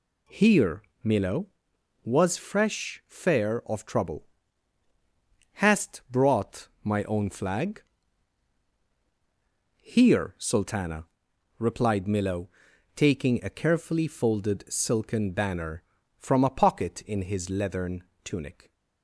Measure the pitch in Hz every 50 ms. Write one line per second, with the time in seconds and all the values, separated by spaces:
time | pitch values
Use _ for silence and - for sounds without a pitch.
0 | _ _ _ _ _ _ - - 196 226 214 156 110 87 73 - _ _ _ _
1 | - 110 107 104 95 92 98 156 208 _ _ _ _ _ _ _ _ _ _ _
2 | _ 110 120 147 180 175 - - - - - 202 214 214 - - - - - -
3 | _ _ - - - 190 160 120 104 107 113 117 _ - 107 104 - - - 120
4 | 98 85 78 - - _ _ _ _ _ _ _ _ _ _ _ _ _ _ _
5 | _ _ _ _ _ _ _ _ _ _ _ - 196 208 208 - - - - -
6 | _ _ 120 127 135 143 131 104 98 - - - - _ _ _ _ 104 107 104
7 | 98 - 107 107 104 95 - - 104 92 95 110 160 202 214 - _ _ _ _
8 | _ _ _ _ _ _ _ _ _ _ _ _ _ _ _ _ _ _ _ _
9 | _ _ _ _ _ _ _ _ _ _ _ _ _ _ _ _ _ - - 226
10 | 254 233 143 95 80 - - _ - - - 107 98 - - 101 90 82 80 78
11 | 78 _ _ _ _ _ _ _ _ _ _ _ 113 113 110 - 127 117 110 101
12 | 90 101 104 104 98 95 90 87 87 _ _ _ _ _ _ _ _ _ _ -
13 | 151 147 135 - - 131 123 107 - 98 _ - - 151 170 160 - - 165 165
14 | 160 151 - - 123 113 110 104 98 104 101 - - - - - - - 123 110
15 | 107 - - 110 107 98 87 104 104 98 90 85 82 80 78 80 _ _ _ _
16 | _ _ _ _ - - 139 131 131 131 - - 208 190 - - 98 85 _ -
17 | - - 107 101 92 90 104 95 87 92 95 98 101 95 - 92 90 90 90 90
18 | - _ _ _ _ - - 90 73 71 - _ - _ _ _ _ _ _ _